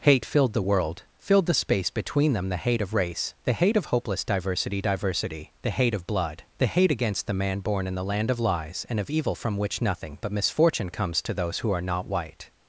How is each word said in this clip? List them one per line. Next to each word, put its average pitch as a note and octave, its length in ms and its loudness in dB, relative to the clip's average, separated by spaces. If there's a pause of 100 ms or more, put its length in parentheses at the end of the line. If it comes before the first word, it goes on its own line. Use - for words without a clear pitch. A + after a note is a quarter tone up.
Hate C3+ 240 6
filled C3+ 280 2
the G#2 100 0
world, F2+ 420 0 (140)
filled G3 280 4
the F3 80 0
space - 360 0
between C#3+ 420 0
them F#2+ 160 0
the F2+ 160 -2
hate A#2+ 160 2
of G2+ 140 -4
race, F2+ 400 -2 (100)
the C3 80 0
hate F#3+ 240 2
of - 160 0
hopeless A2+ 320 0
diversity F#2+ 560 -2
diversity, F#2+ 720 -2 (100)
the A#2+ 80 0
hate A#2+ 240 2
of F2+ 120 -6
blood; F2 380 -2 (140)
the A#2 100 2
hate F#3 220 4
against A2+ 360 0
the G#2 80 -2
man F#2+ 260 0
born G2 260 -2
in F#2 100 -4
the F#2 140 -2
land G#2+ 200 0
of A#2 100 -2
lies E2+ 480 -2
and G#2+ 100 -2
of G#2 120 -2
evil C#3+ 260 0
from G#2 220 -2
which G#2 240 -2
nothing F#2 400 -2
but G2+ 100 -4
misfortune G#2 560 2
comes F2 340 -2
to G#2+ 120 -4
those F2 240 -2
who A2 140 0
are F2+ 100 0
not F2+ 260 -2
white. E2+ 420 -6 (180)